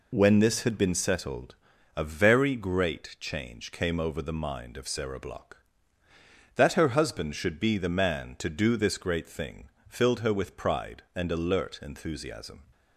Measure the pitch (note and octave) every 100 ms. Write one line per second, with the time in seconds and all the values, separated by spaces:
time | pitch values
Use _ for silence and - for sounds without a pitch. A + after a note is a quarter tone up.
0 | _ A2 G2+ G#2 A2+ A2+ B2 G2+ F#2+ F2
1 | - F2+ C#2+ B1+ B1+ - _ _ _ -
2 | D#2 D#2 G#2 B2 C#3 B2 F#2+ F2+ F2 C#2+
3 | - - - D#2+ B1 A#1 - - F2 E2+
4 | D#2+ D2+ D2 D#2+ D2+ C2 A#1+ A#1 C2+ -
5 | C2+ C2 C2+ - _ - _ _ _ _
6 | _ - - - _ - C3+ - D#3 B2
7 | D#3 - D#2 D2 F#2 D#2 A2 G#2 F2 F2+
8 | F#2+ D2 B1 B1 F2 D#2 A2 A#2 G2+ -
9 | F#2 E2+ - - C#2 G1+ - _ - -
10 | B2 A#2 A2 G2+ F2+ - F#2+ C#2+ G#1+ A#1
11 | _ F#2 F2+ E2+ E2+ F#2 C2 - D2 D2
12 | E2 D2 C2+ A1 - A1 - _ _